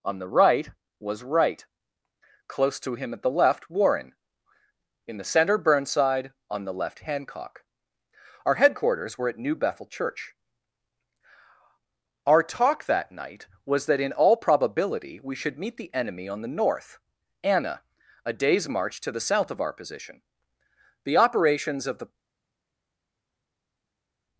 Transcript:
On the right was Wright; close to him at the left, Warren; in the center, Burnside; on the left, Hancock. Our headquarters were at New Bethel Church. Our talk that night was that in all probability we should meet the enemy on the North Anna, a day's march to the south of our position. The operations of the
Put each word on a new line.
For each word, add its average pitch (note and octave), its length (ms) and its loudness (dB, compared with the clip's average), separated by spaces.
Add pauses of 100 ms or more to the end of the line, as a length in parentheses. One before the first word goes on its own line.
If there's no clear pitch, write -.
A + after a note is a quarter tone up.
On G2 160 -4
the F#2 80 -8
right C#3+ 440 4 (280)
was G#2+ 240 -6
Wright; C3 420 0 (840)
close C#3 320 0
to B2+ 160 -6
him A#2+ 180 -8
at A2 80 -12
the C3 80 0
left, C#3 400 2
Warren; C3+ 460 0 (880)
in A2 120 -10
the G2 60 -10
center, E3+ 360 2
Burnside; C#3 760 2 (160)
on G2+ 160 -6
the F#2+ 80 -4
left, F2 280 -6
Hancock. C#3+ 640 -10 (800)
Our C3+ 120 2
headquarters C3 640 2
were B2 100 0
at A2+ 80 -6
New C3+ 180 -2
Bethel G#2 300 -2
Church. - 480 -8 (1900)
Our D#3 160 6
talk B3+ 440 0
that F2 260 -2
night D#2+ 360 -14 (160)
was C#3+ 220 -2
that C#3+ 160 2
in C3+ 100 -2
all F3 260 6
probability A#2+ 840 0
we C3+ 160 -10
should C3+ 240 -6
meet A3 180 -8
the - 160 -12
enemy G2 340 -6
on G2+ 140 -8
the A2+ 60 -8
North D3+ 500 -4 (460)
Anna, C#3+ 400 -2 (420)
a A#2 80 -4
day's D3+ 340 0
march G#2+ 340 -4
to C3+ 100 -6
the A2+ 100 -6
south G3+ 300 -2
of B2+ 100 -6
our D#2 120 -2
position. - 500 -16 (800)
The C#3+ 140 0
operations D#3 680 2
of C3 140 -6
the A2+ 120 -12 (2250)